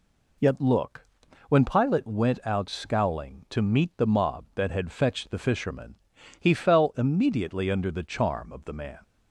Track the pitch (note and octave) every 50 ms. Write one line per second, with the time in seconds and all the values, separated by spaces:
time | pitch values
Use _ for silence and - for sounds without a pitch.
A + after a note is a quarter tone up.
0 | _ _ _ _ _ _ _ _ C#3 C3+ C3 - C#3+ B2+ B2 G2 C#2+ - _ -
1 | _ _ _ _ _ _ - _ - _ D3 C#3 C3 - - F#3+ A#3+ C#4 G#3 C#3+
2 | - A2+ G#2+ G#2 A2+ B2 B2+ B2 - A2 G#2+ G2+ F#2+ - - - - - A#2 G#2+
3 | G#2+ F#2+ E2 D#2 C#2+ C2+ C#2 - - _ - A#2+ G#2+ G2+ A2 C3+ E3+ F3 _ -
4 | A#2+ A2 G#2+ G#2 F#2+ D#2 - - - _ _ - G2 F#2 E2+ G2 F2+ E2+ - -
5 | C#3+ B2 - - - - - F#2+ - C3 A#2+ - - F2+ - B1+ - - - _
6 | _ _ _ _ - - - _ - F3 E3 - - F#3 E3+ D#3+ D#3 C3+ - -
7 | B2 C3+ D3+ F3+ B3+ D4 G3+ A#2+ F2 D#2 - F#2+ F#2+ F#2+ G2 F#2+ F2+ F#2+ D#2+ F2+
8 | E2+ - - - A#2 F2+ C2+ A1+ A1+ A1+ - - - - D2+ D2 D2 C2+ B1 -
9 | _ _ _ _ _ _